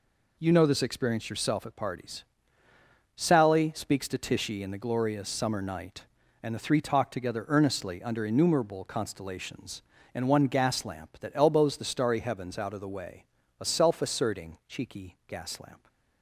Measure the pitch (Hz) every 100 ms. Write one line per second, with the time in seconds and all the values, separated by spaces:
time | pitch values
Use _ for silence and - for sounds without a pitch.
0 | _ _ _ _ 160 170 156 131 123 -
1 | 123 113 - 107 - 104 113 - 104 85
2 | - - _ _ _ _ _ _ _ _
3 | _ - - 170 156 160 156 - - 139
4 | - 131 - 120 - 101 95 98 120 117
5 | 113 104 98 - 113 104 98 90 92 -
6 | _ _ _ _ 113 113 - 151 - 139
7 | 127 131 120 113 101 147 147 - 98 87
8 | 117 113 107 117 175 151 104 98 92 113
9 | 98 - 95 92 - - 98 - _ _
10 | _ 123 127 147 135 135 131 - 110 80
11 | 78 - 104 143 156 156 147 - - -
12 | 123 113 120 101 90 92 101 101 98 98
13 | 87 - _ _ _ _ - - 165 -
14 | 131 - 123 95 82 80 _ - 120 101
15 | 95 _ _ 92 82 - - - _ _
16 | _ _